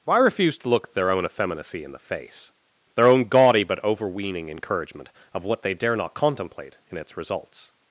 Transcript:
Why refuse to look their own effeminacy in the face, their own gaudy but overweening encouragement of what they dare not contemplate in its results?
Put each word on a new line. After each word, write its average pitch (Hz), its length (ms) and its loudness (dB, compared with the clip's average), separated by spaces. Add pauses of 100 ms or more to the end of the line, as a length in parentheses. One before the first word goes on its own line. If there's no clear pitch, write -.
Why 180 140 0
refuse 202 420 2
to 123 100 -6
look 120 240 0
their 95 180 2
own 92 140 2
effeminacy 85 580 -6
in 67 80 -14
the 65 80 -18
face, - 520 -12 (440)
their 117 100 4
own 127 200 6
gaudy 120 380 6
but 90 200 -4
overweening 98 680 -4
encouragement 78 600 -8 (220)
of 90 140 -8
what 110 160 -2
they 95 140 -4
dare 117 200 -2
not 90 200 -6
contemplate 90 600 -4 (120)
in 90 80 -10
its 78 180 -14
results? - 560 -10 (200)